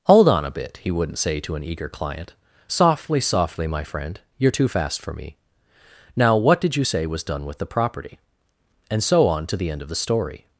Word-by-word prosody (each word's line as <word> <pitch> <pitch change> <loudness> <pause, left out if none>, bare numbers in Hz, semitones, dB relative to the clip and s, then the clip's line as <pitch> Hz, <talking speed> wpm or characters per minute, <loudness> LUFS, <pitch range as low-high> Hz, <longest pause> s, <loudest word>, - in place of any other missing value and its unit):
"Hold 210 +4 +9
on 75 -7 +4
a 70 - -6
bit," - - -9
he 90 - -5
wouldn't 85 -3 -3
say 75 - 0
to 80 - -6
an 75 - -7
eager 85 +2 -7
client, - - -9 0.3
"softly, 160 -4 +3
softly, 85 -7 0
my 75 -1 -4
friend, 75 +5 -8 0.2
you're 135 0 +4
too 130 +1 +2
fast - - -2
for - - -9
me. - - -13 0.8
Now, 115 -2 +5
what 155 +11 +5
did 175 -6 0
you 140 - +1
say 80 -11 0
was 80 +1 -5
done 70 -2 -6
with 70 +1 -10
the - - -5
property?" 115 0 -4 0.7
and 110 0 0
so 175 -2 +5
on 80 0 -2
to 105 - -3
the 90 -3 -3
end 75 -1 -7
of 70 - -11
the 80 - -8
story. 115 -1 -2
90 Hz, 220 wpm, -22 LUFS, 80-130 Hz, 0.8 s, Hold